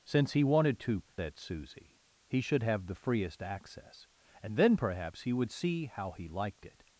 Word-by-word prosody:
Since 145 -2 +3
he 145 - +5
wanted 145 -2 +5
to 110 -8 -1 0.2
at - - -6
Susie 75 -7 -11 0.3
he 130 - +1
should 140 0 +1
have 105 -5 0
the 95 - -6
freest 95 -5 -2
access, 100 0 -11 0.3
and 110 +1 -8
then 225 +1 +8
perhaps 90 - -4
he 125 - -1
would 125 -3 0
see 170 -3 -2
how 100 -6 -7
he 85 -1 -11
liked 100 +4 -5
it. - - -20
110 Hz, 190 wpm, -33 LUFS, 95-140 Hz, 0.3 s, then